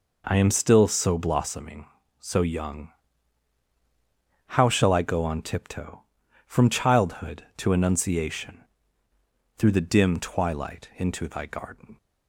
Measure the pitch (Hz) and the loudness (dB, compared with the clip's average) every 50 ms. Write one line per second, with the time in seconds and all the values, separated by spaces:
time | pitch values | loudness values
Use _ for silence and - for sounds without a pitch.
0 | _ _ _ _ _ - 95 98 98 98 - - - - 117 110 104 98 - - | _ _ _ _ _ 0 2 4 4 4 2 0 4 6 6 6 6 4 2 -2
1 | - 98 87 82 80 85 78 71 - - - 73 73 76 76 78 78 _ _ _ | 0 0 -2 0 -2 -2 -2 -2 -2 -4 -10 -12 -12 -14 -16 -16 -18 _ _ _
2 | _ _ _ _ - - - 98 87 85 80 80 78 76 71 76 73 80 _ _ | _ _ _ _ -16 -4 -2 0 0 0 -2 -6 -6 -8 -10 -12 -14 -18 _ _
3 | _ _ _ _ _ _ _ _ _ _ _ _ _ _ _ _ _ _ _ _ | _ _ _ _ _ _ _ _ _ _ _ _ _ _ _ _ _ _ _ _
4 | _ _ _ _ _ _ _ _ _ _ - - 127 120 - - 120 98 92 87 | _ _ _ _ _ _ _ _ _ _ 2 2 2 2 2 2 2 2 2 2
5 | 87 - 90 85 82 80 80 80 - - - - _ - - - 80 - - - | 0 -2 -2 -2 -2 -2 -4 -6 -6 -6 -8 -8 _ -10 -14 -14 -14 -14 -18 -20
6 | _ _ _ _ _ _ _ _ _ _ - - 123 117 - - - 127 127 120 | _ _ _ _ _ _ _ _ _ _ 2 4 4 4 2 0 2 4 4 4
7 | 101 85 - - - 78 78 - - _ _ - - 98 92 90 90 90 92 85 | 2 0 -4 -10 -12 -12 -14 -16 -18 _ _ -4 -2 0 2 2 2 2 0 0
8 | - 98 87 82 78 76 - - - - - - _ _ _ _ _ _ _ _ | -2 -2 -2 -2 -4 -4 -8 -10 -12 -14 -18 -20 _ _ _ _ _ _ _ _
9 | _ _ _ _ _ _ _ _ _ _ _ - - 107 95 95 82 82 - 104 | _ _ _ _ _ _ _ _ _ _ _ 2 2 2 2 2 -2 2 2 4
10 | 98 92 85 78 - - - - 90 85 78 71 67 - 76 - - - _ - | 4 4 0 -2 -6 -6 -4 -4 -4 -2 -4 -6 -8 -10 -12 -16 -20 -20 _ -4
11 | 90 90 - - 87 78 - 73 73 76 - - - - - _ - - - _ | -4 -4 -4 -4 -10 -8 -8 -10 -12 -10 -12 -12 -12 -14 -16 _ -20 -20 -20 _
12 | _ _ _ _ _ | _ _ _ _ _